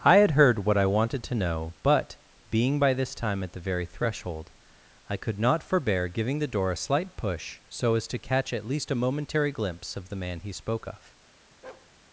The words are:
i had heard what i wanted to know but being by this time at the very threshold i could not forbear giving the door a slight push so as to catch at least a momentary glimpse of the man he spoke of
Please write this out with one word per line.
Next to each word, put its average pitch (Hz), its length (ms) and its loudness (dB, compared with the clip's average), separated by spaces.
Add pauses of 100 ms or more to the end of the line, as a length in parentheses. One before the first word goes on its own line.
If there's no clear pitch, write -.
i 160 140 8
had 202 140 6
heard 127 340 6
what 101 140 4
i 98 80 4
wanted 110 360 2
to - 120 -4
know 82 380 -2 (100)
but 139 320 2 (340)
being 127 300 2
by 135 160 4
this 131 180 -4
time 101 300 -2
at 90 100 -8
the 92 60 -10
very 90 260 -2
threshold 82 640 -6 (580)
i 104 100 -4
could 101 220 -4
not 127 220 2
forbear 104 460 0
giving 113 320 -2
the 151 80 -2
door 95 240 0
a 87 60 -2
slight 165 420 -4
push - 420 -6 (100)
so 117 260 0
as 113 140 -2
to 120 100 -6
catch 131 340 -2
at 101 120 -6
least 139 280 -4
a 120 80 0
momentary 147 500 -2
glimpse 98 480 -6
of 90 120 -10
the 98 60 -8
man 90 260 -6
he 101 120 -10
spoke - 340 -6
of - 260 -14 (1000)